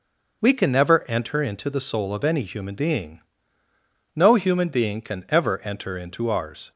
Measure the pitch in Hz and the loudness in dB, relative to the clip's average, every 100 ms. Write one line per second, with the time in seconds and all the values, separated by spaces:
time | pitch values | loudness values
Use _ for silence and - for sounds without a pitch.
0 | _ _ _ _ 233 269 156 127 143 165 | _ _ _ _ 2 4 2 4 4 4
1 | - 117 117 151 135 101 143 139 - 113 | 2 -4 -2 -4 -2 -4 -4 -4 -4 -4
2 | 98 104 147 165 - 104 98 101 156 131 | -2 -2 0 -2 -4 -8 -8 -4 -2 -2
3 | 80 78 _ _ _ _ _ _ _ _ | -4 -16 _ _ _ _ _ _ _ _
4 | _ 151 190 233 185 180 175 131 110 104 | _ 4 6 6 2 0 0 0 0 -2
5 | - 95 - 160 135 95 104 101 - 92 | -6 -10 0 0 2 -2 -4 -6 -6 -8
6 | 87 - 117 101 78 78 - | -8 -4 -2 -2 -4 -12 -18